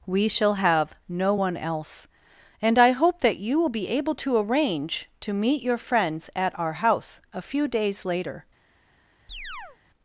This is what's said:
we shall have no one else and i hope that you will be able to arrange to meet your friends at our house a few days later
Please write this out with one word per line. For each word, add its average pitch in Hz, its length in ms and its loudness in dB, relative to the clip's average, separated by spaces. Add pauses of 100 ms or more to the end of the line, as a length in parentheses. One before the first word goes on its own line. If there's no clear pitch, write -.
we 196 220 2
shall 208 260 2
have 170 400 2 (120)
no 190 280 0
one 190 240 0
else - 500 -8 (540)
and 226 180 4
i 247 140 8
hope 330 260 2
that - 180 2
you 233 220 0
will 330 100 2
be 214 200 -4
able 285 280 -2
to 262 220 -2
arrange 208 720 -2 (120)
to 208 120 -6
meet 233 300 0
your 240 160 -2
friends 170 560 -2
at 185 240 -2
our 160 140 -2
house 175 460 0 (140)
a 180 80 -8
few 285 260 -2
days 214 380 -2
later 175 400 -4 (1600)